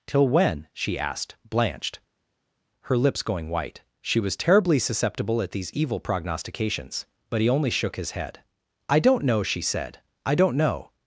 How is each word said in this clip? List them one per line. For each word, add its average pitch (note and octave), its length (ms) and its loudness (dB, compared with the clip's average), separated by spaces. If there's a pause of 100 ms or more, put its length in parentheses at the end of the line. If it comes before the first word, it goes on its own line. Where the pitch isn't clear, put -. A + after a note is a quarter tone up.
"Till C#3 200 4
when?" B2 460 2
she F2+ 240 -4
asked, C#2 380 -6 (120)
blanched, A2 520 -2 (840)
her C3 120 0
lips B2+ 260 2
going E2+ 280 -4
white. D#2+ 320 -4 (180)
She - 200 0
was G2+ 160 0
terribly F3+ 420 4
susceptible A2+ 640 0
at F2 80 -4
these F#2 220 -6
evil B2 260 -2
prognostications, F2 1040 -4 (260)
but A2 100 0
he A2 80 4
only C#3 200 2
shook - 280 -4
his E2+ 160 -6
head. - 260 -8 (500)
"I D#3 120 4
don't B3 240 4
know," A2 180 2
she - 180 -4
said, D#2 380 -6 (260)
"I D3+ 120 0
don't E3 200 2
know." A#2 360 0 (140)